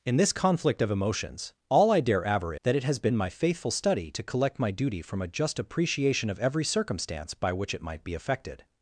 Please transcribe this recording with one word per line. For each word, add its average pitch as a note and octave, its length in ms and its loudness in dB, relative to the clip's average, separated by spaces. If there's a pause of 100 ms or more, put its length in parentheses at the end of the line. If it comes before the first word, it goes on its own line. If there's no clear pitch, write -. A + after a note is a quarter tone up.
In B2 140 2
this F#3+ 160 4
conflict D#3+ 480 2
of A2 80 2
emotions, G2 640 -2 (160)
all F#3 220 6
I F#3+ 100 4
dare G2+ 240 2
aver F2+ 360 0
that B2+ 140 2
it C3 80 0
has C3 160 -2
been A#2+ 160 2
my F#2 140 0
faithful D#3+ 420 -2
study G#2 400 -2
to - 120 -8
collect C3 380 -2
my A2 120 2
duty G2+ 300 -2
from F#2+ 200 -6
a F#2 60 -4
just D3 300 -4
appreciation C#3 720 0
of G2 120 -4
every C#3 240 0
circumstance A2 680 -4
by G#2+ 200 -2
which G2 200 -4
it F2 80 -8
might D#2+ 220 -10
be F2 100 -6
affected. E2 520 -6 (160)